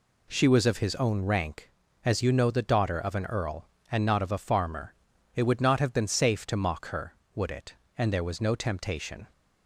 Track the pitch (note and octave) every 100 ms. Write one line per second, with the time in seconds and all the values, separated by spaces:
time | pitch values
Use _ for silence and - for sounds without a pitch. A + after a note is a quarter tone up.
0 | _ _ _ - C#3+ B2+ A2+ G#2 G2+ -
1 | B2 G#2 F#2+ G#2 D#2 - - _ _ _
2 | B2 A2 B2 B2+ A#2+ A#2+ A2 A2 F2+ E2+
3 | G2 F#2+ F#2 G#2+ D#2+ D#2 - _ _ A2+
4 | G#2+ G#2 F#2+ G2+ - G#2 E2+ D#2 B1+ _
5 | _ _ _ - A#2+ B2 C3 C3 C#3+ -
6 | G#2+ - B2+ G#2 - G#2 F#2 E2+ - E2
7 | - _ _ - F#2 C#2 - - _ -
8 | A#2 F#2+ F2 E2+ A2 A#2 B2 F#2+ - D#2+
9 | - - - _ _ _